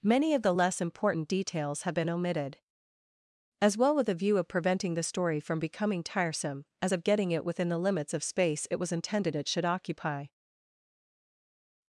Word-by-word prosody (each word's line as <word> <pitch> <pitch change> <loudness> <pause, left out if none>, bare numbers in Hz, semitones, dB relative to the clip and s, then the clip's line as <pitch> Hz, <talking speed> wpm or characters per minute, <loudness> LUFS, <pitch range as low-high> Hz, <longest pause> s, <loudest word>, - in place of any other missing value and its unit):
Many 265 +9 +5
of 280 - +3
the 195 -4 +4
less 180 +1 +2
important 170 -2 0
details 155 -6 -2
have 175 -2 -4
been 170 -1 +1
omitted, 170 -5 -2 1.0
as 205 0 +5
well 270 +5 +5
with 265 -6 +2
a 200 - +3
view 200 +4 +2
of 175 -2 +1
preventing 185 0 0
the 165 0 -2
story 165 -3 0
from 160 +1 -3
becoming 175 +3 -2
tiresome 155 -6 -2 0.2
as 185 +1 +1
of 180 -3 0
getting 205 -3 +3
it 165 -1 0
within 175 +1 -1
the 170 -1 0
limits 175 -5 0
of 160 -2 -2
space 165 -5 +1
it 175 - -2
was 180 - -2
intended 170 -1 -1
it 145 - -4
should 170 - +1
occupy. 165 -5 -3
175 Hz, 180 wpm, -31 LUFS, 165-195 Hz, 1.0 s, Many